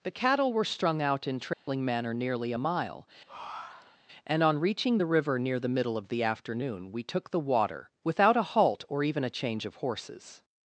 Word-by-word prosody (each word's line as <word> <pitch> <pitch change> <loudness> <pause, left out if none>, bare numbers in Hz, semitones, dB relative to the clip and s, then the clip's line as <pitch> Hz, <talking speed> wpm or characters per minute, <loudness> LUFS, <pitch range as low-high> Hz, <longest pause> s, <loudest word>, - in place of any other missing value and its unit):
The 185 - -7
cattle 265 +2 +3
were 220 -2 +1
strung 165 -5 0
out 140 -1 0
in 130 -2 -2
trailing 135 +2 -4
manner 120 -2 -1
nearly 120 0 -2
a 120 - -2
mile, 160 +7 -3 1.2
and 155 +2 +2
on 155 -2 +5
reaching 215 - +2
the 180 - +2
river 150 -5 +2
near 130 0 0
the 125 0 -2
middle 125 -3 0
of 100 -3 -6
the 120 -1 -1
afternoon, 110 -3 -4
we 120 +1 -6
took 185 +9 -5
the 180 - +1
water 120 -9 0
without 200 +7 +6
a 230 -1 0
halt 200 -6 +5
or 145 0 -1
even 150 -1 0
a 125 - -3
change 115 -5 -3
of - - -10
horses. - - -7
140 Hz, 195 wpm, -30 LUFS, 120-170 Hz, 1.2 s, without